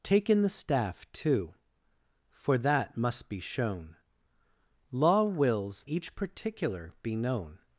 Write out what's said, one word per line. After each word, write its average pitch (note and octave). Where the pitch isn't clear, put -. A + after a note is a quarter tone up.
Take G3+
in G#3
the G3+
staff A#2
too, G#2
for -
that C3
must A#2
be G2
shown: F2+
Law E3+
wills A#2+
each E3
particular B2+
be A2
known. A2